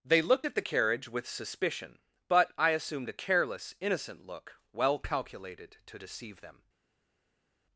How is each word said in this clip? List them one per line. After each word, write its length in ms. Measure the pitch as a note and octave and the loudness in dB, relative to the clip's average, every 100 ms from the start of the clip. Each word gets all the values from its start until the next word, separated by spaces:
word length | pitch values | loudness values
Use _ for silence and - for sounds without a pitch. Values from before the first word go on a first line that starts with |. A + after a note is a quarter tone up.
They 200 | C3 E3 | 4 4
looked 240 | D#3+ B3+ | 6 2
at 100 | G#3 | 2
the 60 | - | -4
carriage 480 | - C#3 A2 A#2+ A#2+ | 0 2 2 0 -2
with 200 | A#2+ - | -6 -6
suspicion, 680 | - A2+ - F3+ - D2+ - _ _ _ | -10 -10 -2 -2 -2 -12 -16 _ _ _
but 240 | F3 E3+ - | 4 4 2
I 140 | D#3+ | 2
assumed 400 | D#3+ - D3 B2 | 2 -2 -6 -6
a 40 | |
careless, 600 | - - F#3 C3+ F#2+ - - | -8 2 2 2 -4 -10 -6
innocent 440 | G3+ F3+ - D#2+ | -2 -2 -4 -12
look, 360 | F#2 F2 - - _ | -12 -12 -12 -20 _
well 280 | G#2 C3 C#3+ | 0 2 2
calculated 800 | - D3 - G#2+ F#2+ F2+ E2+ - - | -2 -4 -4 -10 -12 -12 -16 -20 -18
to 100 | |
deceive 460 | G#2 F#2+ - A2+ G2 | -14 -12 -12 -12 -14
them. 220 | E2+ D2 _ _ _ _ _ _ _ _ _ _ _ | -18 -18 _ _ _ _ _ _ _ _ _ _ _